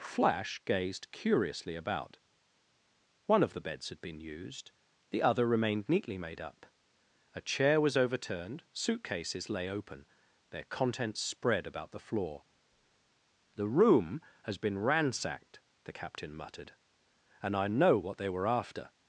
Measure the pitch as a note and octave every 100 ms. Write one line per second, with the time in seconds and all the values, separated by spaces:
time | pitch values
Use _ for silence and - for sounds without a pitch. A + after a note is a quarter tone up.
0 | - - G#3+ F2 - - - G2 F#2 F#2+
1 | - - A3 F3+ E2+ - - E2 E2 F2+
2 | - - _ _ _ _ _ _ _ _
3 | _ _ - G#3 A2 F2 E2 C#2+ - -
4 | F2+ D#2 D#2+ D2+ G#2 C3+ - _ _ _
5 | _ - C3+ A#2 A#2+ A#2 A2 G#2+ G2+ E3
6 | - F#2+ E2 E2 D#2 - - _ _ _
7 | _ _ _ - - - C3+ D#3 D3+ C3+
8 | B2+ B2 - F2+ F2+ C#3+ _ - - A3+
9 | - F2+ E2 F#2 - G2+ F2+ G#2 - C2+
10 | C#2+ _ _ _ _ D#2+ C2+ - B2+ A#2+
11 | A2+ G2+ - - B2 G2+ D#2+ D#2 D#2 G2+
12 | - A2 E2+ D2 _ _ _ _ _ _
13 | _ _ _ _ _ - G#2 C3+ A#3 C#3+
14 | D#2+ C3+ - _ - G2 G#2+ G2 A2+ D#3
15 | D3 - E2+ C#2 _ - _ _ - -
16 | D#2+ - D#2 D#2 D#2 - D#2 _ _ _
17 | _ _ _ _ G2 G2 G2+ A2+ F3+ A#2
18 | F2 A2+ G2+ F#2 G2+ A#2+ G2 - - _